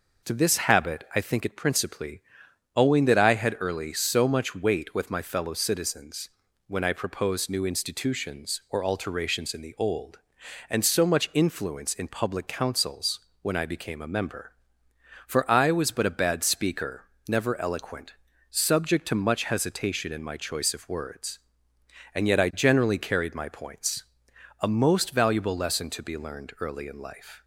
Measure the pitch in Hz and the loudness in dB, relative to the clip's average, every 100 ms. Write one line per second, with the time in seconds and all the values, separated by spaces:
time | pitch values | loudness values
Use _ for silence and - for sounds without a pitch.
0 | _ _ - 120 165 - - 101 82 78 | _ _ -8 0 2 2 6 6 6 -8
1 | - 104 - 120 107 - 151 131 - - | -2 -4 0 -2 -2 -2 0 0 -2 -8
2 | 73 76 _ - - _ _ - 135 147 | -10 -10 _ -20 -20 _ _ 4 6 6
3 | 135 107 107 110 117 - 92 82 78 - | 6 6 6 6 0 -2 -4 -2 -4 -4
4 | - 120 127 135 123 92 101 98 - 98 | 2 4 4 2 -2 0 2 2 0 -4
5 | - 90 - 92 85 78 - 92 82 - | -2 -4 -2 -4 -4 -4 -2 -2 -2 -8
6 | 71 - - _ _ _ _ 98 90 87 | -12 -14 -14 _ _ _ _ 0 0 -2
7 | 92 - 101 92 - 95 95 87 - - | -6 -2 -2 0 -2 -2 -2 -2 -6 -4
8 | 131 127 - 71 73 - _ 104 92 98 | -4 -4 -8 -10 -8 -8 _ -2 0 -2
9 | - 87 85 87 82 82 80 - 107 80 | -2 -4 -2 -4 -4 -8 -12 -2 -2 -2
10 | - - _ _ - - - 110 - - | -8 -20 _ _ -18 -18 -2 0 2 4
11 | 170 160 - 147 165 - 95 71 73 - | 4 4 2 2 2 0 -6 -4 -6 -6
12 | 90 - 107 92 - - 127 123 69 69 | -8 -2 -2 -2 -6 -2 0 0 -2 -2
13 | - - _ _ 101 90 80 85 - 76 | -6 -6 _ _ -2 -2 -2 -6 -8 -10
14 | 78 101 92 - - _ _ _ _ _ | -4 -2 -4 -6 -18 _ _ _ _ _
15 | _ - - 127 - 123 143 170 151 - | _ -20 0 0 6 6 6 2 0 2
16 | 104 82 87 85 - - 98 85 73 - | 0 2 2 2 0 0 -2 -2 -8 -8
17 | _ _ - 110 117 - 87 85 - 71 | _ _ -2 0 0 -2 -2 -4 -6 -14
18 | 69 - _ _ _ - - 156 160 165 | -16 -20 _ _ _ -4 2 2 2 0
19 | - 110 101 117 - 107 90 - 104 87 | 2 0 2 0 0 -2 -2 -4 -6 -4
20 | 82 78 78 76 - 78 71 - - 90 | -6 -8 -10 -10 -8 -4 -4 -4 -6 -6
21 | 65 - - - _ _ _ _ _ - | -6 -10 -12 -12 _ _ _ _ _ -20
22 | - - 104 98 92 - 135 131 117 98 | -8 -2 2 4 4 4 4 6 4 0
23 | - 92 85 78 73 - 71 - - - | 0 0 -2 -6 -10 -10 -14 -6 -6 -6
24 | _ _ _ - - _ 104 110 139 185 | _ _ _ -20 -20 _ -2 4 4 4
25 | - 127 113 110 98 90 87 - 82 - | 2 2 4 4 0 -2 -2 -2 -4 -8
26 | 78 80 78 71 69 - 82 71 71 69 | -8 -8 -8 -12 -14 -8 -8 -6 -10 -10
27 | 69 - - - | -14 -14 -20 -20